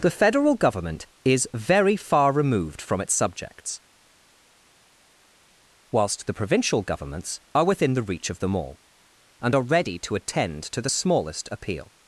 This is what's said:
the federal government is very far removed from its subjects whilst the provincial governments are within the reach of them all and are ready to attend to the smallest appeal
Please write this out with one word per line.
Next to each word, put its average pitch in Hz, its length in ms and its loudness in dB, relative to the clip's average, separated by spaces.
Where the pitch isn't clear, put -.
the 175 100 4
federal 277 440 4
government 85 500 -2
is 131 300 2
very 190 420 2
far 143 380 2
removed 117 480 0
from 95 200 -2
its - 120 -2
subjects - 680 -4
whilst 104 360 0
the 101 80 -4
provincial 131 480 0
governments 76 580 -6
are 156 100 4
within 170 300 2
the 127 80 0
reach 95 260 -4
of 90 120 -6
them 95 140 0
all 78 240 -4
and 120 160 2
are 131 180 2
ready 131 260 0
to - 180 -4
attend 87 480 -4
to - 160 -6
the 120 100 -4
smallest 123 640 -2
appeal 87 400 -8